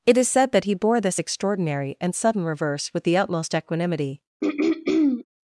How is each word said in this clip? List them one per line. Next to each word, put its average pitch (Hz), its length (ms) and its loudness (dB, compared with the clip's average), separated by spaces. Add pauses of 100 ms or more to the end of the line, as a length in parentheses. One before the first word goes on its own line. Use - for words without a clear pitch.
It 240 140 6
is 254 100 2
said 262 240 2
that 196 120 4
he 202 100 -2
bore 220 260 2
this 190 220 0
extraordinary 156 800 -4
and 180 160 -2
sudden 220 300 0
reverse 151 480 -4
with 170 100 -4
the 170 140 2
utmost 170 360 -2
equanimity. 160 680 -4 (1300)